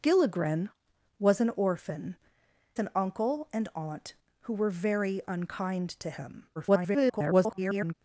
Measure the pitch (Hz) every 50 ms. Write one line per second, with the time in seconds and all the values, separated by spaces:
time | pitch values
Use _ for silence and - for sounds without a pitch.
0 | - 302 359 381 320 208 165 180 165 156 156 160 185 208 _ _ _ _ _ _
1 | _ _ _ _ 202 202 196 - 240 226 - - 202 185 175 170 - - 156 135
2 | - - 180 _ _ _ _ _ _ _ _ _ _ _ _ - 208 - _ 190
3 | 190 190 185 - 220 240 294 302 302 _ - 226 220 - _ 160 156 156 151 -
4 | _ - - _ _ _ _ _ - - 226 196 214 214 180 175 180 208 208 208
5 | 202 190 190 190 - - 185 175 175 - - - 190 185 190 180 180 170 - _
6 | - 165 - - 139 - - - - _ _ 156 147 - 196 180 180 170 202 285
7 | 269 254 - - 170 151 180 185 185 185 - 185 185 190 202 196 - 165 165 _